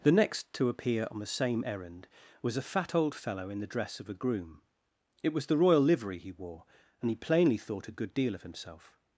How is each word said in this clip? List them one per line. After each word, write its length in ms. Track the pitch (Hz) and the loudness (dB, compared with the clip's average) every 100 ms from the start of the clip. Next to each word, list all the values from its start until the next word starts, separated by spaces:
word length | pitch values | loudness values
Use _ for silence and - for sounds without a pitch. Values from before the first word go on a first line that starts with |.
The 80 | 147 | 6
next 400 | 190 214 - - | 6 4 -2 -12
to 160 | - 127 | 0 0
appear 380 | 120 127 113 107 | 2 0 0 -2
on 80 | 104 | -6
the 60 | |
same 380 | 104 - 127 117 117 | -8 -2 0 0 -2
errand 420 | 101 87 87 - - - _ | -6 -8 -14 -18 -20 -20 _
was 140 | 123 117 | -4 -4
a 60 | |
fat 340 | - 196 170 170 | -4 -4 0 0
old 180 | 156 | 0
fellow 360 | - - 98 95 | -4 -6 -6 -6
in 100 | 101 | -6
the 80 | 101 | -6
dress 320 | 120 104 - | -4 -6 -8
of 80 | 104 | -12
a 60 | |
groom: 480 | 95 127 110 82 78 _ _ _ _ _ _ | -4 -2 -2 -4 -16 _ _ _ _ _ _
it 100 | 160 | -2
was 140 | 151 - | -2 0
the 100 | 151 | 4
royal 240 | 180 156 | 8 8
livery 360 | 139 160 104 90 | 6 4 0 -8
he 140 | 95 | -10
wore, 320 | 90 87 82 _ _ _ _ | -12 -12 -12 _ _ _ _
and 80 | 117 | -4
he 60 | 110 | -4
plainly 420 | - 165 170 107 | 0 4 4 2
thought 300 | - 101 - | -2 -8 -8
a 40 | |
good 240 | 92 101 | -8 -4
deal 200 | - 127 | -2 -2
of 80 | 95 | -2
himself. 560 | 85 80 - 82 - _ _ | -10 -14 -14 -16 -20 _ _